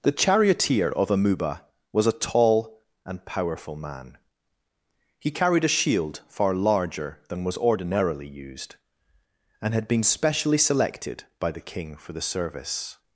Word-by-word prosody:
The 145 Hz, 0 st, +3 dB
charioteer 190 Hz, -, +4 dB
of 100 Hz, +1 st, -1 dB
Amuba 100 Hz, -1 st, 0 dB, 0.3 s
was 110 Hz, +1 st, +3 dB
a 115 Hz, 0 st, +1 dB
tall 110 Hz, -1 st, +2 dB, 0.3 s
and 95 Hz, 0 st, -10 dB
powerful 85 Hz, -5 st, -5 dB
man; 70 Hz, -4 st, -12 dB, 1.0 s
he 150 Hz, -, -2 dB
carried 170 Hz, +2 st, +2 dB
a -, -, +4 dB
shield 150 Hz, -, +1 dB
far 95 Hz, -2 st, -1 dB
larger 90 Hz, -7 st, -1 dB
than 90 Hz, +1 st, -6 dB
was 90 Hz, 0 st, -3 dB
ordinarily 95 Hz, -9 st, 0 dB
used, 70 Hz, -2 st, -13 dB, 0.8 s
and 110 Hz, +1 st, -2 dB
had 110 Hz, -1 st, -1 dB
been 115 Hz, -1 st, +2 dB
specially 150 Hz, +6 st, +3 dB
selected 150 Hz, -2 st, +1 dB
by -, -, -2 dB
the -, -, -13 dB
king 80 Hz, -4 st, -10 dB
for 75 Hz, -, -15 dB
the -, -, -9 dB
service. -, -, -4 dB
105 Hz, 140 wpm, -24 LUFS, 85-135 Hz, 1.0 s, charioteer